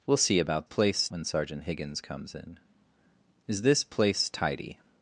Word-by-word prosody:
"We'll 140 +1 +4
see 100 -8 +5
about 80 -2 -1
place 100 -3 +1
when 85 -2 -8
Sergeant 75 -2 -4
Higgins 75 0 -6
comes - - -12
in. - - -15 0.9
Is 100 -2 -4
this 140 +2 +5
place 105 -7 +1
tidy?" - - -5
95 Hz, 155 wpm, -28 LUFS, 75-110 Hz, 0.9 s, see